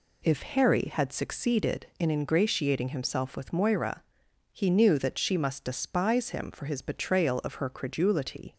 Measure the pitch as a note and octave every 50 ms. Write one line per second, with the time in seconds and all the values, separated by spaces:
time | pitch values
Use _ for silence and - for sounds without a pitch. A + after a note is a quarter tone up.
0 | _ _ _ _ - E3+ D3+ - - - - C4 C4+ G#3 B2+ - - - - -
1 | C#3+ C3 - - C3+ - - - - A#3+ A#3+ G#3+ - C3 - - - - _ _
2 | E3+ D#3+ D#3 D3 D3 - D#3 E3+ G#3 A3 - - D3+ C#3 C#3 B2+ B2 B2+ C3+ C3+
3 | B2 - - C3 C3 - - - C3+ - - E3+ G3 A3 A3 E3 A#2 G#2+ - -
4 | _ _ _ _ _ _ _ _ _ _ _ - G3+ F3+ F3+ G3 A#3 G#3+ D#3+ C3
5 | - C3 - - - - F#3+ E3+ D3 C3+ C3 - _ - - - - - - F3+
6 | F#3 G#3 A#3 B3 A#3 - - - - - - - - C#3 D3+ B2+ - - D3 -
7 | - - F#3 F#3+ F3 C3+ B2 B2+ - C3+ - - C#3 B2+ - - - B2 - -
8 | E3+ G3+ G3+ D#3 C3 - - - - - _